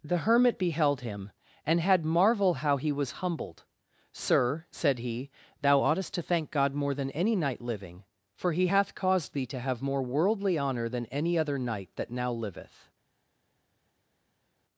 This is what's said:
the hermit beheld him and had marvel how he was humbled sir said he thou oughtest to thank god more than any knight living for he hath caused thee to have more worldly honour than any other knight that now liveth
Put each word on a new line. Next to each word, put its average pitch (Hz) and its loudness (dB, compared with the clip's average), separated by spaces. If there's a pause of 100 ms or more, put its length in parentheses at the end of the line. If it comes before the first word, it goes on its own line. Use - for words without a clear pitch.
the 175 -2
hermit 233 4
beheld 147 2
him 104 -6 (340)
and 170 2
had 175 4
marvel 185 4
how 139 0
he 147 -2
was 139 -2 (100)
humbled 143 -4 (460)
sir 147 0
said 135 0
he 120 -4 (320)
thou 139 4
oughtest 156 0
to 165 -4
thank 160 -2
god 139 0
more 143 -2
than 135 -4
any 214 0
knight 147 -2
living 98 -6 (320)
for 180 -2
he 175 0
hath 196 2
caused 185 0
thee 135 -2
to 131 -8
have 123 -2
more 139 -2
worldly 180 0
honour 127 -2
than 120 -4
any 165 0
other 143 0
knight 117 -4
that 113 -4
now 123 -2
liveth 98 -8 (1900)